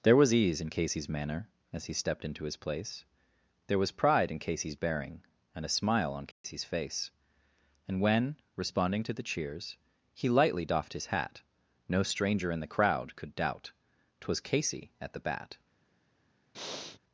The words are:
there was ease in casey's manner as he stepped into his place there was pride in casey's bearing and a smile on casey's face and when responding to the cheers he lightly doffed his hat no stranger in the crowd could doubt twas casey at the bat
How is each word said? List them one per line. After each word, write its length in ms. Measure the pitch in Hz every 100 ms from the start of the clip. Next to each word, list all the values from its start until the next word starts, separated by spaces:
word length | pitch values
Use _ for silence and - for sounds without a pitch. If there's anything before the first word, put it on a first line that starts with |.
there 120 | 110
was 180 | 127 139
ease 280 | 117 98 76
in 80 | 80
casey's 400 | - 82 80 73
manner 380 | 76 73 80 110 _ _
as 140 | -
he 80 | -
stepped 320 | 82 - 78
into 200 | 80 76
his 120 | 76 -
place 480 | 78 76 110 - _ _ _ _ _ _ -
there 100 | 98
was 140 | 95
pride 400 | - 147 143 90
in 80 | 80
casey's 360 | - 80 80
bearing 460 | 73 85 78 69 82 _ _ _
and 100 | -
a 60 | 78
smile 420 | - 104 113 78
on 140 | 71
casey's 380 | 71 - - 73
face 480 | - 85 69 - - _ _ _ _ _ _ _ -
and 140 | 95
when 360 | 104 110 131 151 _
responding 480 | - 90 - 90 104
to 100 | 113
the 80 | 110
cheers 560 | - - 73 80 - - _ _ _
he 120 | - 131
lightly 380 | 120 156 90
doffed 280 | 80 82 -
his 140 | 76 -
hat 360 | 90 67 - _ _ _ _ -
no 140 | 92
stranger 500 | 95 - 101 104 87
in 100 | 82
the 120 | 78
crowd 420 | - 104 71 65
could 200 | - 76
doubt 380 | - 78 - - _ _ _ _ _
twas 180 | - 85
casey 520 | - 139 - - - _
at 140 | 71
the 60 | -
bat 400 | 78 71 - - _ _ _ _ _ _ _ _ _ - - - - - _